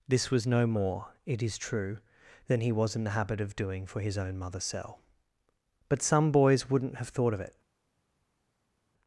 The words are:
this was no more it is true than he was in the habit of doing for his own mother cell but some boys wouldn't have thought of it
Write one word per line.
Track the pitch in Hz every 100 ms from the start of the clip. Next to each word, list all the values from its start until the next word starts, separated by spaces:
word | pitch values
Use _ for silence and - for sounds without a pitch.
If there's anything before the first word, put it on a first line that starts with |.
| -
this | 127 -
was | 127 117
no | 120 117
more | 110 98 92 - _
it | - 117
is | 117 -
true | - 113 98 107 _ _ - - -
than | 123
he | 117
was | 110 110
in | 113
the | 107
habit | 110 104 104
of | 98
doing | - 98 95
for | 95 113
his | 104 98
own | 95 95
mother | 90 90
cell | - 95 - - _ _ _ _ _ _ _ _ _
but | 139
some | - 151 156
boys | 143 135 131 127
wouldn't | 135 131
have | 135 117
thought | - 120
of | 104
it | 92 _ _ _ _ _ _ _ _ _ _ _ _ _ _ _